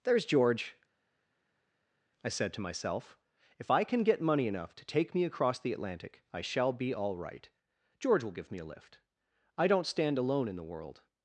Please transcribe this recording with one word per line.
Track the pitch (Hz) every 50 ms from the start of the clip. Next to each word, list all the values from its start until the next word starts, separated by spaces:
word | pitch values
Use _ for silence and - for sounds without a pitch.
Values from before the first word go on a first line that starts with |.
| _
'There's | - 247 226 -
George,' | - 151 139 123 120 120 117 - - - _ _ _ _ _ _ _ _ _ _ _ _ _ _ _ _ _ _ _ _ _ _ _ _ _ _ _ _ _ -
I | 120
said | - - 113 95 -
to | -
myself; | 101 90 87 - - 95 87 113 - - - _ _ _ _ _ _ _ _ _
'if | - -
I | - 165 214
can | - 254 240
get | 214 220 202 -
money | 165 160 151 147 127 110
enough | 98 92 82 - _
to | - -
take | - - 151 170 170 -
me | 180 175
across | 165 - - 147 127 123 -
the | - 127 -
Atlantic, | - - 98 90 85 - - - _ _ _
I | - 85
shall | 85 - - 139 123 131
be | 127 120 127 127 131
all | 101 101 101 95 87
right. | 85 78 - - - _ _ _ _ _ _ _ _ _ _ _
George | - 269 220 160 117
will | 107
give | 85 82 82 -
me | 104 90
a | 80
lift.' | 78 - - - - - _ _ _ _ _ _ _ _ _ _ _ _ -
I | 165
don't | 190 202 185 170 -
stand | - - 160 147 143 127
alone | 123 127 139 143 127 110
in | 92
the | 87 82 80
world. | 85 80 78 76 - - _ _ _ _